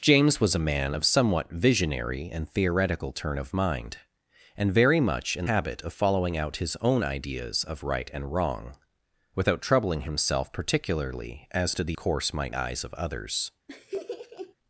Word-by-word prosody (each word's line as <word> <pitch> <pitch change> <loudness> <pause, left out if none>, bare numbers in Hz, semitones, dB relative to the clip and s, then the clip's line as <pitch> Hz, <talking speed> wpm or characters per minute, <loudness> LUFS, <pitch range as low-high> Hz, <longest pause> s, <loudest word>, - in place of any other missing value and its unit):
James 145 -1 +7
was 105 -6 +4
a 80 - 0
man 70 -1 0
of 75 +1 -2
somewhat 105 - +4
visionary 80 - +1
and 80 -2 -6
theoretical 90 -6 0
turn 75 +2 -5
of 70 0 -7
mind, 85 -11 -2 0.6
and 100 -2 +1
very 135 - +7
much 110 -8 0
in - - -5
habit - - 0
of 85 +3 -8
following 95 -4 +1
out 75 -1 -3
his 80 -2 -3
own 125 +1 +3
ideas 70 -3 -3
of - - -9
right 70 -3 -3
and 70 -1 -7
wrong, 65 +3 -3 0.6
without - - +1
troubling 95 - +2
himself 75 -4 0
particularly 65 -6 -3
as 90 -1 +1
to - - -1
the 85 -2 -5
course - - -1
might - - -5
eyes 60 0 -3
of - - -12
others. - - -3
80 Hz, 160 wpm, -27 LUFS, 70-95 Hz, 0.6 s, James